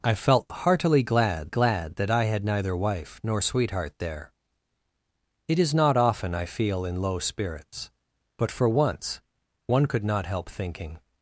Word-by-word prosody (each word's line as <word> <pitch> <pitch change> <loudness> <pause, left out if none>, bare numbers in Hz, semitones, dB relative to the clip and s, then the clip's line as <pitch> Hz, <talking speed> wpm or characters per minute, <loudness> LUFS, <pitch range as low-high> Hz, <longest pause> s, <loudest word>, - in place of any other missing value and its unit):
I 115 -2 +3
felt 125 +4 +3
heartily 170 -6 +3
glad 110 -9 +1
glad 105 -9 0
that 100 +2 -2
I 115 0 +3
had 105 -2 -1
neither 100 -3 -1
wife 90 -7 -4
nor 110 -1 -1
sweetheart 95 - -1
there. 80 -3 -8 1.1
It 160 +3 +2
is 165 -5 +3
not 155 -3 +4
often 115 -7 +2
I 85 0 -3
feel 95 0 -2
in 90 0 -4
low 95 -2 -2
spirits, 80 -9 -6 0.4
but - - -1
for 125 - +1
once 145 +5 0 0.5
one 130 +4 +4
could 120 -6 -2
not 105 -4 -1
help 95 +2 -6
thinking. 85 -5 -9
105 Hz, 160 wpm, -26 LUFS, 90-120 Hz, 1.1 s, not